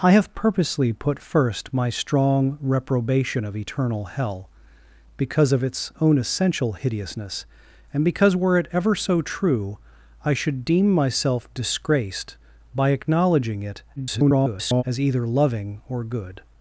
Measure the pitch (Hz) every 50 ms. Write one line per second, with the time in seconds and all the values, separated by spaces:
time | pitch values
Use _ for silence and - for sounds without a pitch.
0 | 185 180 185 214 196 - _ - - 220 - - 165 - - - 135 120 110 -
1 | - 143 143 - - - - 160 131 120 101 - - - - 127 123 120 113 -
2 | - - 151 139 135 139 135 135 135 135 143 147 143 131 131 131 127 - 135 123
3 | 117 117 131 135 127 - - 131 107 104 98 107 104 - - - 131 120 113 104
4 | 101 95 - 143 131 107 98 92 95 - - - - - - - - - - -
5 | - - - - 135 127 - 156 151 123 139 123 127 131 131 - - - - -
6 | 160 156 151 139 113 - - - 190 185 - - 135 113 101 - - 127 110 104
7 | 98 - - 113 104 95 - - - - - - - - - - - - - 143
8 | 156 175 170 - 196 202 180 180 185 185 180 175 160 - - 180 175 220 208 -
9 | - - 180 170 151 - - - 196 180 139 110 101 98 101 - - - - -
10 | - - - - - 151 143 - - 156 139 127 120 - 165 180 196 208 190 165
11 | 139 131 - - - 143 127 120 - - - - 113 - - - - - 156 139
12 | 110 98 92 - - - - _ - - - - - - - 127 135 139 139 131
13 | - - 160 165 180 185 170 147 123 117 107 101 101 104 101 - - - - 143
14 | 131 123 - - 147 143 139 135 135 131 104 95 - - 123 127 123 131 123 123
15 | 139 139 123 123 120 117 117 135 147 139 117 107 101 101 101 107 - - 131 123
16 | 117 113 120 117 95 92 95 - - _ _ _